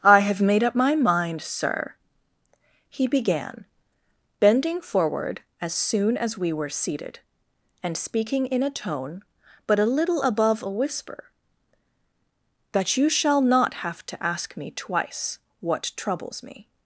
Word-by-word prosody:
I 200 Hz, 0 st, +11 dB
have 205 Hz, 0 st, 0 dB
made 205 Hz, +2 st, +5 dB
up 240 Hz, -, +2 dB
my 255 Hz, +4 st, +3 dB
mind, 175 Hz, -, +2 dB
sir,' -, -, -3 dB, 0.9 s
he 260 Hz, -2 st, -1 dB
began, 260 Hz, -2 st, -1 dB, 0.7 s
bending 265 Hz, +12 st, +4 dB
forward 185 Hz, -, -2 dB, 0.2 s
as 170 Hz, -1 st, -4 dB
soon 220 Hz, +3 st, +2 dB
as 225 Hz, -2 st, -3 dB
we 175 Hz, -3 st, -1 dB
were 150 Hz, -2 st, -4 dB
seated, 145 Hz, 0 st, -4 dB, 0.6 s
and 170 Hz, -2 st, -3 dB
speaking 235 Hz, +4 st, -1 dB
in 255 Hz, 0 st, -1 dB
a 280 Hz, -, +1 dB
tone 155 Hz, -, -7 dB, 0.4 s
but 210 Hz, -1 st, +3 dB
a 210 Hz, -, +5 dB
little 310 Hz, +4 st, +1 dB
above 220 Hz, -3 st, +2 dB
a 195 Hz, -, -5 dB
whisper,' 280 Hz, +8 st, -4 dB, 1.5 s
that 195 Hz, +4 st, +2 dB
you 280 Hz, +3 st, +4 dB
shall 295 Hz, -2 st, +4 dB
not 255 Hz, -1 st, +4 dB
have 170 Hz, 0 st, -7 dB
to -, -, -10 dB
ask 170 Hz, -1 st, -3 dB
me -, -, -9 dB
twice -, -, -4 dB, 0.2 s
what -, -, -2 dB
troubles -, -, -5 dB
me. -, -, -18 dB
220 Hz, 140 wpm, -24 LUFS, 185-265 Hz, 1.5 s, I